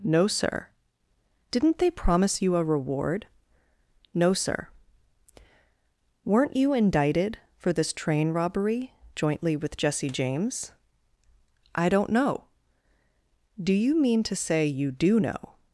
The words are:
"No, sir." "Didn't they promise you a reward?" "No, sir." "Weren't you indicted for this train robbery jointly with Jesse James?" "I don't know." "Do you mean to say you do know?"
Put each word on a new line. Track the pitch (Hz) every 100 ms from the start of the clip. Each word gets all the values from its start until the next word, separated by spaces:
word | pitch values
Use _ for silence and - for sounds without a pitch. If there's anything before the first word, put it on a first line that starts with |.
"No, | 190 160 202
sir." | - - - - _ _ _ _ _ _ _ _
"Didn't | 240 311 320
they | 359
promise | - - 175 196 -
you | 185
a | 175
reward?" | 160 151 135 139 143 185 - _ _ _ _ _ _ _ _
"No, | 175 175
sir." | 190 - - - - _ _ _ _ _ - _ _ _ _ _ _ _ _
"Weren't | - 214 285
you | 262 269
indicted | 262 202 160 147 151 202 226 _ _
for | 185
this | 170 156
train | - - 151 156
robbery | 165 175 196 202 233 254 _ -
jointly | - 156 147 170
with | 151 147 -
Jesse | 151 147 143
James?" | 131 127 135 226 - - _ _ _ _ _ _ _ _ _ _
"I | - 175
don't | 196 208
know." | 226 269 - _ _ _ _ _ _ _ _ _ _ _ -
"Do | 175
you | 196 240 320
mean | 262 226
to | 220
say | 190 - 160
you | 151 135 143
do | 131 170 226
know?" | 135 - - _ _